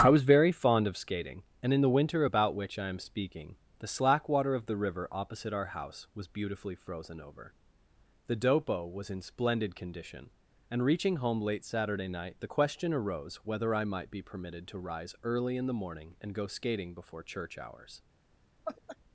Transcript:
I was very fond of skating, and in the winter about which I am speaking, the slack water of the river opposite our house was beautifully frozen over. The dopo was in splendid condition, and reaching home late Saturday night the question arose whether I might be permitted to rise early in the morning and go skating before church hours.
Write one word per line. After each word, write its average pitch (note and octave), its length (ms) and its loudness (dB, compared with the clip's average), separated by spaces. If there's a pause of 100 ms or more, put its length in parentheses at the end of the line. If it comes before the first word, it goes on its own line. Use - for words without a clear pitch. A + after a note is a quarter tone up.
I B2+ 60 8
was D3 140 8
very C#3+ 280 8
fond A2+ 360 6
of F#2+ 100 -2
skating, E2+ 460 -6 (180)
and B2+ 100 2
in C#3 100 6
the C3 140 6
winter D3+ 300 4
about G#2+ 320 4
which G2 240 -6
I G2 80 -2
am F#2 140 -4
speaking, F2 560 -8 (220)
the A2 80 -10
slack C3+ 420 2
water C#3 260 2
of A2+ 120 -4
the A2 100 0
river F2+ 340 -2
opposite G2+ 420 -6
our G2 220 -4
house C#2+ 400 -10
was G2+ 140 -8
beautifully G2+ 480 -6
frozen E2 420 -10
over. D2 340 -16 (720)
The A#2 100 0
dopo A2+ 520 2
was F#2+ 220 -8
in F#2+ 100 -4
splendid A#2 540 0
condition, E2+ 540 -10 (420)
and B2 140 2
reaching E3+ 320 4
home A#2 240 2
late G#2 240 0
Saturday G#2 420 0
night F2+ 320 -6
the A2 80 -8
question D3 480 0
arose F#2+ 440 -2
whether A2 380 -2
I G#2+ 100 2
might F#2+ 260 -4
be G2 100 -8
permitted F2 480 -10
to G2 100 -10
rise F2 440 -8
early B2 340 0
in B2+ 80 -2
the B2 160 -2
morning E2 400 -8
and G#2 140 -6
go G2+ 120 -2
skating G2 460 -4
before E2 300 -12
church - 340 -10
hours. - 460 -16 (1120)